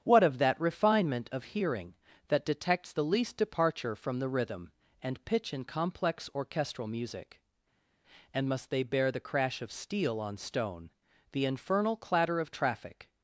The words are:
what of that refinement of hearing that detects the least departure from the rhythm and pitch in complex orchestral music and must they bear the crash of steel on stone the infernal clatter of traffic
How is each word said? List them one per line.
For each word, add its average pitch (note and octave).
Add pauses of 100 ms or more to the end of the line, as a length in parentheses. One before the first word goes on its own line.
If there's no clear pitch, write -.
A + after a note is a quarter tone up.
what A3+
of C3+
that C3
refinement E3
of -
hearing A#2+ (360)
that C#3+
detects F3
the D3+
least G#3+
departure E3
from B2+
the C3
rhythm G#2+ (300)
and C3
pitch A3+
in C3
complex E3+
orchestral C3+
music A2+ (920)
and C3+
must C3+
they C3
bear C3
the B2
crash C3
of A#2
steel D3
on G#2
stone F#2+ (420)
the C3+
infernal G3
clatter E3+
of D#3
traffic - (140)